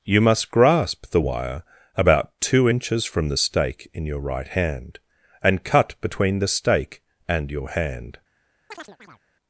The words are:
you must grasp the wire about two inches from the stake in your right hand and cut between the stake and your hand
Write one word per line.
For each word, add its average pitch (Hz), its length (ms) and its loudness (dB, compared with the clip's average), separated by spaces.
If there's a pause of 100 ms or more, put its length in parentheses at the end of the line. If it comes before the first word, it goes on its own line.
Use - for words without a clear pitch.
you 101 180 2
must 113 300 2
grasp 131 600 2
the 85 100 2
wire 64 440 -4 (340)
about 82 420 2
two 127 300 2
inches 117 380 0
from 78 240 -2
the 71 100 -2
stake - 560 -2
in 82 140 -6
your 73 120 -4
right 65 300 -6
hand 76 500 -4 (440)
and 95 200 2
cut - 380 2
between 98 400 -2
the 98 80 0
stake - 540 -2 (260)
and 78 220 -2
your 69 200 -8
hand 64 480 -6 (1300)